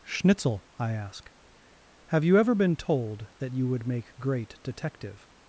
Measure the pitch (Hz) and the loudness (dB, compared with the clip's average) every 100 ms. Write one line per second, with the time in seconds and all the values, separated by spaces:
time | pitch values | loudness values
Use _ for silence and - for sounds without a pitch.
0 | - - 180 202 139 101 - - 117 110 | -10 2 4 4 0 -2 -10 -6 -4 -4
1 | 101 - - - - - - - - - | -8 -16 -20 -20 -20 -20 -20 -20 -20 -20
2 | - 160 160 196 226 214 190 160 - 135 | -2 2 6 6 6 4 2 0 0 -2
3 | 113 104 107 - 131 131 127 127 117 120 | -2 -8 -14 -10 -6 -2 -2 -2 -2 -6
4 | - - 131 131 110 - - - 156 - | -8 -8 -4 -4 -6 -10 -12 -8 -8 -8
5 | 101 98 - - | -14 -14 -20 -20